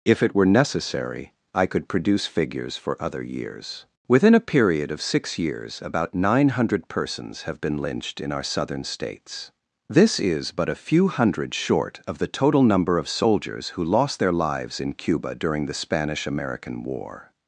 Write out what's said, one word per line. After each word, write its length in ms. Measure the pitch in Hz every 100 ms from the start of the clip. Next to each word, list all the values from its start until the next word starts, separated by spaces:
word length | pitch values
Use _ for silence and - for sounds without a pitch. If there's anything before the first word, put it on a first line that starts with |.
If 200 | - 113
it 100 | 113
were 140 | 98 95
necessary, 840 | 107 143 87 - 69 62 62 67 _ _
I 140 | 95 92
could 200 | 90 73
produce 380 | 95 101 101
figures 500 | - - 71 64 62
for 260 | - - 67
other 200 | 85 69
years. 640 | 64 64 53 55 - - - _ -
Within 260 | 127 208
a 60 | 226
period 500 | 233 151 104 78 73
of 120 | 76
six 360 | - 151 - -
years 420 | 80 57 57 -
about 320 | 76 82 85
nine 340 | 92 98 123 143
hundred 380 | 123 113 101 -
persons 560 | 98 - - 57 53
have 180 | - 76
been 160 | 80 73
lynched 420 | 71 62 - -
in 120 | 69
our 100 | 71
Southern 420 | - - 73 69
States. 680 | 67 - 58 50 - - - _ _ _ -
This 320 | 113 226 -
is 320 | 98 76 67
but 180 | - 80
a 120 | 76
few 260 | - 160 190
hundred 460 | - 113 - 67
short 460 | - - 90 50 - -
of 100 | 85
the 140 | 87
total 320 | - 139 147
number 340 | 123 95 87 85
of 100 | 76
soldiers 600 | - 113 101 67 55 -
who 140 | -
lost 380 | 82 107 139 -
their 120 | 95
lives 480 | 85 78 69 62 -
in 140 | 69
Cuba 420 | - - 76 69
during 300 | 64 82 76
the 80 | 71
Spanish 540 | 73 - 82 76 76 73
American 580 | 71 67 60 - 60
War. 480 | 60 64 50 - - _